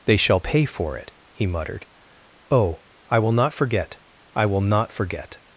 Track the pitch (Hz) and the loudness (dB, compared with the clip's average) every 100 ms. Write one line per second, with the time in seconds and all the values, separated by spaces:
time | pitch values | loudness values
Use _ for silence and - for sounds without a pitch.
0 | - 107 - 95 - 151 147 - 80 62 | 4 2 4 2 2 0 0 -4 -6 -6
1 | - - - - 98 85 80 101 - - | -14 -20 -20 -4 -2 -2 -6 -10 -16 -20
2 | - - - _ - 131 95 80 _ _ | -20 -20 -20 _ 0 2 2 -2 _ _
3 | - 117 110 117 139 - 131 107 82 - | -2 0 2 2 0 0 -2 -2 -4 -12
4 | - _ - - 107 98 101 107 113 - | -20 _ -8 -2 0 2 2 2 0 -6
5 | 95 82 - - _ | -6 -6 -12 -20 _